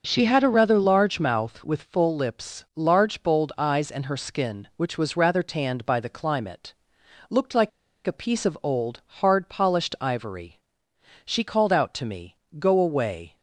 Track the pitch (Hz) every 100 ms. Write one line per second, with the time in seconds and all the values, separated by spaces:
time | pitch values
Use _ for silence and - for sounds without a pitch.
0 | - - 233 262 262 226 220 214 190 190
1 | 202 - 147 113 113 - - 151 - 180
2 | 165 156 127 - - - _ - 160 180
3 | 214 - 175 156 151 - 147 143 147 139
4 | 135 139 - - 120 101 101 - 170 -
5 | 156 175 170 180 175 156 131 127 113 120
6 | 117 - 160 143 104 - - _ _ _
7 | _ - - 233 269 247 214 _ _ _
8 | - - - 233 202 151 147 131 117 120
9 | _ - 196 190 180 - 190 175 - -
10 | 131 123 110 92 87 _ _ _ _ _
11 | _ - - - 220 220 214 170 131 -
12 | 120 95 85 _ _ 151 190 190 175 143
13 | 113 85 85 _